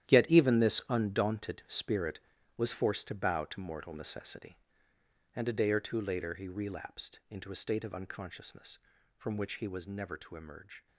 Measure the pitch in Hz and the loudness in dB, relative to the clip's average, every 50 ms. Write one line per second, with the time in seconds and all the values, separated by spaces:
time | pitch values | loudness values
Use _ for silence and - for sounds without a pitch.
0 | _ - 135 123 123 - 160 170 135 131 120 113 117 107 - - - - 127 117 | _ 10 8 8 8 10 8 8 8 8 6 6 6 6 4 2 0 0 0 2
1 | 110 101 98 113 101 107 110 107 - - 107 - - - - - - - 110 98 | 2 2 2 2 2 2 0 -2 -6 -8 -10 -10 -8 -4 -4 -4 0 0 0 0
2 | 87 78 - - _ _ _ _ _ _ _ - 117 117 - - 123 107 104 - | 0 -2 -4 -6 _ _ _ _ _ _ _ -2 -2 -2 0 2 0 0 0 0
3 | - - 110 95 104 95 87 80 76 - - - 92 87 80 78 - 87 78 76 | -6 -8 -6 -2 0 0 0 0 -4 -4 -8 -8 -8 -6 -8 -8 -8 -10 -10 -8
4 | 78 - - - - - - - - - - _ _ _ _ _ _ _ _ _ | -8 -8 -10 -8 -10 -10 -12 -12 -14 -18 -20 _ _ _ _ _ _ _ _ _
5 | _ _ _ _ _ _ _ 123 117 120 117 104 110 104 104 107 - - - 113 | _ _ _ _ _ _ _ -4 -4 -2 0 2 2 4 2 2 0 -2 -4 -2
6 | 101 98 92 90 85 85 85 87 95 92 90 101 104 101 95 82 - - _ - | -2 0 -2 -2 -4 -6 -8 -8 -8 -8 -6 -4 -6 -4 -6 -8 -10 -12 _ -10
7 | - - - - _ _ 110 95 - 95 98 - - - 110 110 - 104 95 92 | -12 -12 -12 -18 _ _ -12 -12 -10 -8 -8 -8 -2 -2 -2 -2 -2 -6 -8 -10
8 | 95 - - - 95 87 - - - - - - - - - - _ _ _ _ | -10 -10 -10 -10 -10 -10 -10 -12 -12 -14 -14 -14 -14 -14 -14 -14 _ _ _ _
9 | _ _ _ _ - 120 107 104 101 - - - 113 101 92 92 87 95 101 101 | _ _ _ _ -6 -4 -2 -2 -4 -4 -4 -6 -6 -6 -6 -6 -8 -8 -8 -8
10 | 101 87 82 - - - 87 80 80 76 73 - 87 95 - - _ _ _ | -6 -8 -8 -10 -10 -14 -14 -14 -12 -14 -14 -16 -16 -18 -20 -20 _ _ _